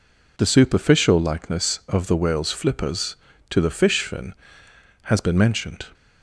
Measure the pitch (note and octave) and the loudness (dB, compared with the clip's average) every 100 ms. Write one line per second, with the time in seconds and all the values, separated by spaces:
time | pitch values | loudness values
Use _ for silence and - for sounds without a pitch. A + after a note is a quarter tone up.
0 | _ _ _ - G2+ C3+ C3 F#2+ - D3+ | _ _ _ -4 4 4 4 2 2 2
1 | - F2 E2 D#2 - E2+ - - - F#2+ | 4 2 2 -4 -6 -6 -4 -8 -4 -4
2 | F2+ F2 E2+ D#2+ D#2+ - - - C#2+ F2+ | 0 0 0 -2 -4 -4 -4 -4 -6 -6
3 | - - _ _ _ - E2 - G3 - | -8 -12 _ _ _ -2 -2 2 0 0
4 | - C#2 B1+ - - - - - _ _ | -6 -10 -12 -16 -20 -20 -20 -20 _ _
5 | - G#2+ F2+ F2 A2 A2 - - - _ | -2 0 2 2 2 0 -8 -14 -18 _
6 | _ _ | _ _